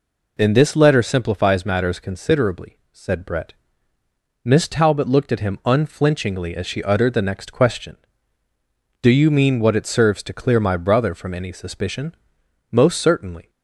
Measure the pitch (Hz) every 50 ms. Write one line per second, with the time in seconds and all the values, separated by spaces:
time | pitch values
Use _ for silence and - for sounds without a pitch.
0 | _ _ _ _ _ _ _ - 107 107 104 117 151 - - 156 151 147 139 127
1 | 110 - - 131 113 113 107 - 107 98 98 95 90 101 92 92 90 90 87 -
2 | - 98 95 - - - 160 147 120 101 87 - 90 - _ _ _ _ _ _
3 | - - 92 82 90 - 90 80 - - _ _ _ _ _ _ _ _ _ _
4 | _ _ _ _ _ _ _ _ _ 120 127 165 - - - 143 165 156 151 143
5 | 135 120 127 143 139 - 120 101 104 101 95 - _ 120 123 147 156 151 - -
6 | 143 151 151 - - 107 95 92 87 85 85 80 90 - - 107 - - 101 101
7 | 117 127 127 113 98 98 98 - - - _ - 127 117 - - - 78 - _
8 | _ _ _ _ _ _ _ _ _ _ _ _ _ _ _ _ _ _ _ _
9 | - 123 120 139 151 156 147 139 139 135 131 120 110 113 107 107 - - - -
10 | 113 107 98 - - - 98 - - 131 123 113 107 95 90 87 85 98 104 123
11 | 117 95 85 - - 95 90 87 92 90 87 - - - - _ 98 92 - -
12 | 143 165 _ _ _ _ _ _ _ _ _ _ _ _ - 117 131 175 - -
13 | - 160 170 - - 92 85 82 - _ _ _